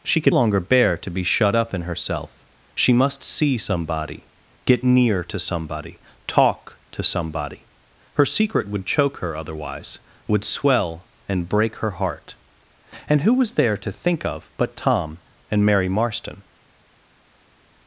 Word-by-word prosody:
She 160 - +2
could 140 -3 +4
longer 105 -7 +3
bear 125 +8 +4
to 95 - -8
be 90 +1 -3
shut 100 +4 +2
up 115 -2 +1
in 90 - -3
herself; 85 0 -3 0.4
she 125 - +4
must 135 +3 +2
see 140 -5 +2
somebody, 80 -6 -3 0.4
get 125 -1 +4
near 125 -7 +4
to 95 +4 -6
somebody, 80 -3 -5 0.3
talk - - +1
to - - -6
somebody; 80 -3 -1 0.5
her 145 - +5
secret 215 - +1
would 100 -2 -5
choke 140 -1 +1
her 80 -3 -5
otherwise, 75 -3 -8 0.3
would 105 -1 +1
swell 95 - +1 0.2
and 90 -3 -2
break 110 +2 +1
her 110 - -2
heart; 90 - -5 0.7
and 150 -1 +3
who 225 - +4
was 250 -3 +1
there 110 - +2
to 100 0 -6
think 175 - -2
of - - -6
but - - -2
Tom 80 +2 -1 0.3
and 105 -1 +2
Mary 100 -3 +3
Marston? 110 0 -2
105 Hz, 150 wpm, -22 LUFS, 85-125 Hz, 0.7 s, her